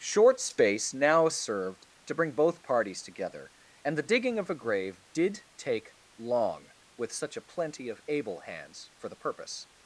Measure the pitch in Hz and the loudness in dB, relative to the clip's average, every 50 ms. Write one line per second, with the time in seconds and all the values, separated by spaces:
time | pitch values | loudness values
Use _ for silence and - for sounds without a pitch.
0 | - - - 202 220 254 254 - - - - - 123 101 101 113 - - - 131 | -6 0 4 8 8 8 6 4 -4 -4 2 4 4 4 4 2 -2 -4 0 2
1 | 143 147 160 165 160 160 160 - - - 107 98 92 95 92 - - - - - | 4 6 6 6 6 4 2 -2 -4 -4 -2 -2 -2 -4 -6 -10 -20 -20 -20 -20
2 | - - 143 156 165 156 127 135 151 170 165 - - - 127 117 107 101 90 - | -8 -6 -2 -2 -2 0 2 4 4 4 2 -2 -2 0 2 2 2 0 -4 -10
3 | - - 92 - 95 87 - 73 67 - - - - - - - _ 143 160 151 | -12 -14 -8 -6 -6 -6 -6 -12 -16 -18 -20 -20 -20 -20 -20 -6 _ -2 -2 -2
4 | 147 - 220 254 233 254 233 214 185 180 180 135 113 117 104 98 95 95 92 - | 0 2 0 2 2 0 -2 -2 -2 -4 -6 -4 -2 0 0 0 0 -4 -8 -12
5 | - - - 160 170 202 202 - - - _ - - 143 120 107 - - - - | -20 -8 -2 0 0 0 -2 -6 -16 -20 _ -10 -4 -2 -2 -2 -4 -10 -20 -20
6 | _ - _ - 113 117 123 120 113 95 80 76 - - - - - - _ - | _ -20 _ -12 -4 0 2 2 2 2 0 -4 -12 -20 -20 -20 -20 -20 _ -6
7 | 117 110 - - 156 143 - - - - - 180 170 156 147 - 131 120 107 - | -6 -6 -4 -8 -8 -8 -8 -12 -14 -10 -6 -4 -4 -4 -6 -8 -8 -8 -10 -8
8 | - - 151 147 123 107 90 76 - - 87 80 71 - - - - - - - | -6 -4 -2 -2 -2 -4 -8 -8 -10 -12 -12 -12 -14 -16 -18 -20 -20 -20 -18 -14
9 | - 104 104 - - 151 120 - - - - - - - - - - | -12 -12 -12 -6 -8 -8 -6 -6 -12 -12 -12 -14 -14 -18 -20 -20 -20